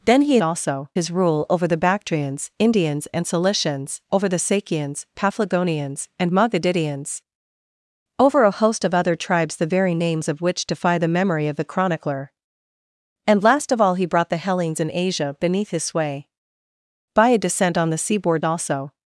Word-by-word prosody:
Then 250 Hz, +5 st, +6 dB
he 285 Hz, -4 st, +4 dB
also 150 Hz, -5 st, -2 dB
his 175 Hz, -2 st, -1 dB
rule 170 Hz, -4 st, +1 dB
over 180 Hz, -1 st, +1 dB
the 170 Hz, 0 st, +1 dB
Bactrians, 160 Hz, -6 st, -1 dB
Indians, 180 Hz, -10 st, +2 dB
and 170 Hz, +1 st, -2 dB
Cilicians, 170 Hz, -6 st, -1 dB
over 195 Hz, 0 st, +2 dB
the 180 Hz, -2 st, -1 dB
Sakians, 160 Hz, -7 st, -2 dB
Paphlagonians, 180 Hz, -8 st, -2 dB
and 180 Hz, -1 st, 0 dB
Magadidians, 180 Hz, -8 st, 0 dB, 1.0 s
over 275 Hz, +2 st, +6 dB
a 205 Hz, -, +6 dB
host 220 Hz, +2 st, +1 dB
of 190 Hz, -, 0 dB
other 180 Hz, -1 st, +2 dB
tribes 165 Hz, -2 st, -1 dB
the 170 Hz, -, -1 dB
very 185 Hz, 0 st, +1 dB
names 165 Hz, -1 st, -2 dB
of 155 Hz, 0 st, -4 dB
which 175 Hz, -1 st, -1 dB
defy 175 Hz, +1 st, 0 dB
the 170 Hz, -, 0 dB
memory 165 Hz, -3 st, 0 dB
of 150 Hz, -, -3 dB
the 160 Hz, -, -4 dB
chronicler; 150 Hz, -7 st, -3 dB, 0.9 s
and 210 Hz, -1 st, +5 dB
last 270 Hz, +5 st, +4 dB
of 250 Hz, -4 st, +1 dB
all 185 Hz, -3 st, +5 dB
he 185 Hz, 0 st, 0 dB
brought 170 Hz, 0 st, +1 dB
the 170 Hz, -3 st, -3 dB
Hellenes 175 Hz, -4 st, -2 dB
in 160 Hz, -1 st, -2 dB
Asia 175 Hz, -6 st, -2 dB
beneath 190 Hz, +4 st, -1 dB
his 165 Hz, -4 st, -2 dB
sway, 145 Hz, -3 st, -4 dB, 0.9 s
by 220 Hz, +2 st, +7 dB
a 240 Hz, -2 st, +5 dB
descent 180 Hz, -2 st, 0 dB
on 165 Hz, -1 st, +1 dB
the 160 Hz, -, -2 dB
seaboard 170 Hz, -4 st, 0 dB
Also. 150 Hz, -4 st, -2 dB
175 Hz, 170 wpm, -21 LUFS, 155-190 Hz, 1.0 s, by